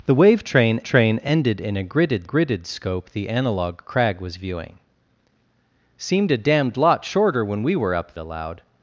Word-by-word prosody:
The 135 Hz, -, +5 dB
wave 205 Hz, -, +6 dB
train 115 Hz, -4 st, +3 dB
train 115 Hz, -4 st, +3 dB
ended 140 Hz, -, 0 dB
in 100 Hz, +2 st, -5 dB
a 95 Hz, -, -3 dB
gridded 120 Hz, -, 0 dB
gridded 120 Hz, -, -1 dB
scope 90 Hz, +1 st, -7 dB
the 100 Hz, -3 st, -7 dB
analog 105 Hz, -8 st, -2 dB
Crag 115 Hz, -7 st, -1 dB
was 90 Hz, -1 st, -10 dB
viewing. 90 Hz, -3 st, -10 dB, 1.2 s
"Seemed 195 Hz, +2 st, -1 dB
a 140 Hz, -, +3 dB
damned 140 Hz, +1 st, +1 dB
lot 160 Hz, +6 st, +3 dB
shorter 195 Hz, -, +1 dB
when 105 Hz, +1 st, -4 dB
we 170 Hz, +7 st, +1 dB
were 90 Hz, -, -1 dB
up 85 Hz, -, -6 dB
aloud. 80 Hz, 0 st, -10 dB
115 Hz, 170 wpm, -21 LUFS, 90-145 Hz, 1.2 s, wave